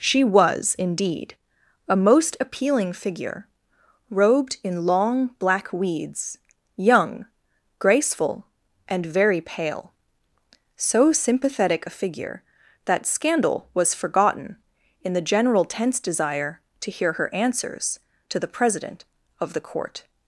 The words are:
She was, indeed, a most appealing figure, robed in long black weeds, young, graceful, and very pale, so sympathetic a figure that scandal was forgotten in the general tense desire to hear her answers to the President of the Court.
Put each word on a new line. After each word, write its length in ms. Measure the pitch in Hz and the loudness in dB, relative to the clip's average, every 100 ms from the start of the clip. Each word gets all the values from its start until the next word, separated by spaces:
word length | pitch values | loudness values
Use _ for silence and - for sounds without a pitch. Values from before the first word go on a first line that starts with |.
She 200 | - 269 | 2 2
was, 520 | 254 196 170 - - - | 6 6 4 2 -4 -2
indeed, 560 | 180 170 196 156 - - _ _ _ _ - | -4 -2 -2 -4 -10 -18 _ _ _ _ 0
a 80 | |
most 400 | 190 196 294 320 - | 4 6 6 4 -6
appealing 540 | - - 269 262 185 | -8 -4 -2 0 -2
figure, 540 | - 196 160 110 - - _ _ _ _ _ _ | -6 -8 -8 -10 -12 -16 _ _ _ _ _ _
robed 480 | 196 208 269 262 - | 2 4 4 0 -6
in 240 | 196 175 175 | -6 -2 2
long 480 | 180 214 254 254 _ | 2 2 0 -2 _
black 340 | 185 190 - | 0 0 -2
weeds, 680 | 175 190 165 147 - - - _ _ _ | -4 -2 -2 -6 -10 -12 -14 _ _ _
young, 520 | - 190 240 165 - - _ _ _ _ _ | 0 4 4 4 -8 -18 _ _ _ _ _
graceful, 720 | 190 247 - - 156 - - _ _ _ - | 4 4 2 -2 -4 -4 -14 _ _ _ -6
and 180 | 185 | -6
very 360 | 165 170 208 175 | -2 2 2 2
pale, 520 | 165 - 156 - - _ _ _ _ _ _ _ _ | -4 -6 -6 -6 -14 _ _ _ _ _ _ _ _
so 360 | _ - 220 302 | _ 0 4 4
sympathetic 720 | 302 - 254 269 269 185 165 | 4 0 0 0 0 0 0
a 40 | - | -4
figure 540 | - 190 151 - - _ _ _ _ | -6 -6 -6 -12 -12 _ _ _ _
that 200 | - 180 | -2 -2
scandal 600 | - - 302 330 170 - - | -2 -2 0 2 2 -2 -4
was 200 | 180 175 | -2 -2
forgotten 600 | - 175 190 202 - - - _ _ _ _ | -2 0 2 2 0 -12 -18 _ _ _ _
in 100 | 185 | -4
the 160 | 180 160 | -4 0
general 380 | 208 247 214 | 2 4 2
tense 340 | 170 - 240 254 | 0 -2 -2 -2
desire 640 | - 165 151 143 143 160 _ _ | -4 -2 -2 -2 -6 -10 _ _
to 120 | - | -12
hear 200 | - 175 160 | -2 -2 -2
her 100 | 160 | -4
answers 640 | 180 247 247 - - - - _ _ _ | -2 -2 -2 -8 -8 -8 -8 _ _ _
to 100 | 190 | -6
the 80 | - | -6
President 560 | - 240 185 - 185 - _ _ _ | 0 0 0 -8 -14 -20 _ _ _
of 100 | 165 | -6
the 100 | 156 | -6
Court. 440 | - - - - _ _ | -6 -8 -8 -12 _ _